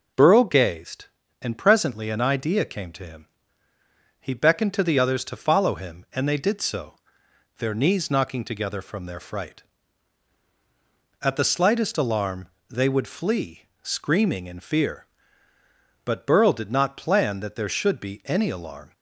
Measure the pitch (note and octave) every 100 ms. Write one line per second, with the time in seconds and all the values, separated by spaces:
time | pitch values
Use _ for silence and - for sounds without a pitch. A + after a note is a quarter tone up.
0 | _ - D3+ A3 A#3 C#3 A2+ E2 E2 -
1 | - _ _ _ A#2+ A2+ G3 A3 D3 G#2+
2 | A2 G#2+ B2 C#3 - G#2+ A2 - F2+ -
3 | F2 D#2 - _ _ _ _ _ _ _
4 | _ _ - B2 D3+ E3 G#3 - F3 C#3
5 | B2+ C3 - B2 - F3 F3+ E2+ F#2 E2
6 | - - C#3+ D3 - - - G2 D2 _
7 | _ _ _ _ _ _ A2+ G#2+ C#3 G3
8 | - C#3 C3+ B2+ A2 G#2 G2+ G2+ - G2+
9 | F2+ F2 - G#2 F2 - _ _ _ _
10 | _ _ _ _ _ _ _ _ _ _
11 | _ _ C#3 C3+ C3+ - F3+ A3+ A3 -
12 | B2 A2 G2 F#2 F2+ _ _ A#2+ C3+ C3+
13 | B2 - F3 A3+ F#2 D#2+ _ _ - -
14 | - F3 G#3+ G2 F2+ F2+ - D#3 B2+ D2
15 | _ _ _ _ _ _ _ _ _ _
16 | - A2 - E3+ A3 A2 G#2 C3 C3+ -
17 | - G3 B2 G2 G#2 - G#2 - G3+ D3
18 | G2 G2+ - F3 G#3+ F#2 E2 C#2+ D2 _